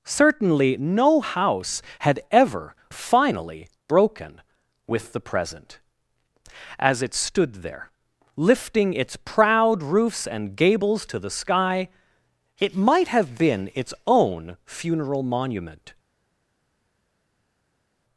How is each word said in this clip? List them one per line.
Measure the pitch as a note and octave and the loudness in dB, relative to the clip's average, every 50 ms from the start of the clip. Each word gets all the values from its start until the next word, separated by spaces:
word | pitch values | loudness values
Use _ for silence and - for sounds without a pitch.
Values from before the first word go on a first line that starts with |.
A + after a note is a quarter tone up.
| _ | _
Certainly | - - - D4 D4+ D4 - G#3+ F3+ D#3 C#3+ C#3 C3 C3 | -8 -6 0 0 0 0 0 0 0 2 2 2 0 0
no | - C3+ D#3+ F#3 A3 B3+ D4 D#4+ D4+ | -2 -4 -2 0 2 2 4 2 2
house | G#3 - - F3+ G3 F#3 A2 F#2 F2+ - - - - - - _ | 0 -2 -4 -2 0 0 -2 -2 -6 -8 -10 -10 -12 -16 -16 _
had | - D3 C#3 - - _ | 0 0 0 0 -2 _
ever | - A#3+ C4+ F#3+ A2 F2 D#2 - - _ _ _ - | 4 4 4 4 0 -8 -8 -10 -18 _ _ _ -16
finally | - - - - B3 C#4+ C#4 D3 F2+ D#2+ E2 D#2+ D#2 E2+ - _ _ _ | -16 0 2 4 4 4 2 0 -2 -6 -10 -12 -14 -16 -20 _ _ _
broken | - D3+ F#3 G#3 G#3+ - - - D2+ - - _ _ _ _ _ _ _ _ _ | 2 4 4 4 4 0 -8 -16 -16 -16 -20 _ _ _ _ _ _ _ _ _
with | - A2+ A2 - - | -2 -2 -2 -2 -4
the | - A#2+ | -10 -10
present. | - - - F#2 F2 - E2 D2+ C#2 _ - _ _ _ _ _ _ _ _ _ _ _ _ _ _ - - - - - - - | -8 -2 -2 -2 -2 -2 -8 -16 -20 _ -20 _ _ _ _ _ _ _ _ _ _ _ _ _ _ -20 -20 -20 -20 -18 -6 0
As | - C3+ C3+ A#2 | 0 2 2 2
it | C3 A#2+ - | -2 -4 -4
stood | - - - - G3+ E3+ C3+ G#2 | -6 -6 -2 0 0 0 0 -2
there, | F#2+ E2+ D#2+ C#2+ C2 - - _ _ _ _ _ _ _ _ _ | -12 -12 -12 -12 -12 -18 -20 _ _ _ _ _ _ _ _ _
lifting | - D#3 G3 B3+ - - - - A3 G3+ F#3+ - | 0 4 4 4 4 2 -2 0 0 0 0 0
its | A2 C3 - - | -2 -4 -4 -6
proud | - _ - - - G#3+ G#3 A3+ A3+ A3+ A3+ A3+ F3 | -16 _ -4 2 4 4 4 4 4 4 2 2 0
roofs | D3+ C3+ E3+ G#3+ A#3 A3+ - - - | -2 0 2 2 2 2 -2 -6 -8
and | - A2 A2 G#2 G2+ G2 | -6 -6 -6 -8 -8 0
gables | G#2 D#3 F#3 A3 G#3+ G3 G3+ A3 G3+ - | 2 4 4 4 4 2 0 0 -2 -4
to | - - G#2 | -8 -8 -8
the | F#2 G2+ | -6 -6
sky, | - - - - F#3 F#3 F#3 F#3 F#3 F#3 F#3 F#3 _ _ _ _ _ _ _ _ _ _ _ _ _ | -8 -8 -4 -2 0 0 0 0 -2 -4 -6 -8 _ _ _ _ _ _ _ _ _ _ _ _ _
it | _ G3 G3 - | _ -4 -2 0
might | F#3+ G3 A#3+ D4+ F#4 F4+ | 0 2 4 4 4 2
have | - - A#3+ F#3+ C3+ A#2+ | 2 2 0 0 0 0
been | - E3 D#3 A#2 G2 F#2+ G2 _ | 0 2 2 2 0 -4 -6 _
its | C3+ B2 - - _ _ | -6 -6 -6 -10 _ _
own | - B3 B3 E3 G#2 F2+ E2 D#2+ F2 F2 _ _ | 4 4 4 4 2 0 -6 -8 -12 -14 _ _
funeral | - - - - E3+ E3 D#3+ D3 C3+ C#3+ C3+ | -18 -16 -8 -4 -2 -2 -2 -2 -2 -2 -2
monument. | C3 B2+ B2 B2 C3 C3 A2+ F#2+ E2+ D#2+ D#2 - _ - - _ _ _ _ _ _ _ _ _ _ _ _ _ _ _ _ _ _ _ _ _ _ _ _ _ _ _ _ _ _ _ _ _ _ _ _ _ _ _ _ _ _ _ _ | -2 -2 -2 -2 -2 -2 -4 -6 -8 -10 -14 -18 _ -20 -20 _ _ _ _ _ _ _ _ _ _ _ _ _ _ _ _ _ _ _ _ _ _ _ _ _ _ _ _ _ _ _ _ _ _ _ _ _ _ _ _ _ _ _ _